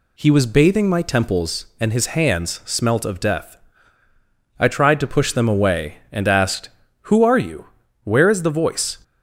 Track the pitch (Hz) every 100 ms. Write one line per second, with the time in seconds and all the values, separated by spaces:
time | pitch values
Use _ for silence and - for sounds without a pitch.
0 | _ _ 151 147 123 135 160 208 202 175
1 | 170 120 117 92 82 - - _ 113 117
2 | - 160 156 85 85 - - - 120 117
3 | 110 95 104 82 - - _ _ _ _
4 | _ _ _ _ _ _ 123 - 143 151
5 | 135 - 135 - 117 101 101 85 78 -
6 | _ 107 98 98 95 - - _ _ _
7 | - 220 226 247 90 76 - _ _ _
8 | - 117 185 208 165 151 160 - - -
9 | _ _